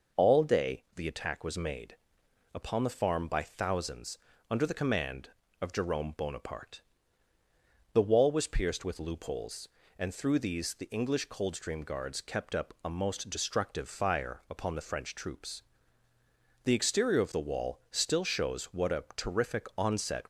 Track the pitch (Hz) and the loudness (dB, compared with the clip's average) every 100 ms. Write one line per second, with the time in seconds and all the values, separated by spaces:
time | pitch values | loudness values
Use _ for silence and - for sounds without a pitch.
0 | _ - 95 143 156 92 67 65 _ - | _ 4 8 8 6 4 2 -4 _ -6
1 | 80 - 82 73 80 85 85 65 57 - | -6 -4 -6 -4 -6 -2 -4 -4 -10 -20
2 | _ _ _ _ _ 104 - 113 123 - | _ _ _ _ _ -12 -2 0 0 2
3 | 98 85 82 80 76 - 92 92 80 60 | 2 2 2 -2 -2 -4 0 0 -2 -8
4 | 58 - _ _ _ 117 151 - 143 98 | -12 -14 _ _ _ 0 0 0 0 0
5 | 67 67 - _ _ _ 92 - 87 78 | -2 -8 -14 _ _ _ -4 -2 0 0
6 | 76 78 73 71 - - - - _ _ | -2 -4 -4 -4 -8 -10 -12 -20 _ _
7 | _ _ _ _ _ _ _ _ _ 113 | _ _ _ _ _ _ _ _ _ 4
8 | 104 113 139 151 - - 90 82 90 85 | 8 8 8 4 0 2 2 0 -6 -4
9 | 80 82 - 65 55 - - _ _ - | -4 -4 -4 -6 -6 -10 -14 _ _ -6
10 | 92 - 139 147 113 85 85 - - 107 | -6 -2 2 2 2 -2 -4 -6 -6 -2
11 | 123 143 - - 98 92 - 78 73 71 | 0 0 -2 -2 -2 -2 -6 -6 -4 -6
12 | 67 - - 107 - 82 - - 85 85 | -6 -8 -4 -6 -2 -4 -4 -8 -6 -2
13 | 98 - 104 - - 110 98 - 69 - | -2 -2 -6 -6 -2 -2 -2 -6 -8 -2
14 | 98 82 62 - _ - 92 80 - 76 | 2 2 -2 -10 _ -6 -4 -4 -4 -6
15 | 65 - 92 65 - - _ _ _ _ | -6 -8 -8 -8 -12 -14 _ _ _ _
16 | _ _ _ _ _ _ 127 123 - - | _ _ _ _ _ _ 2 4 4 2
17 | 247 156 92 82 73 65 62 62 _ - | 4 4 2 0 -2 -2 -2 -6 _ -2
18 | - 160 180 - 71 65 - 87 90 80 | 0 0 0 0 0 -2 -6 -2 0 0
19 | - - - 92 120 113 - - 107 107 | -4 -6 -2 0 0 -2 -6 0 2 2
20 | - 62 | -2 -4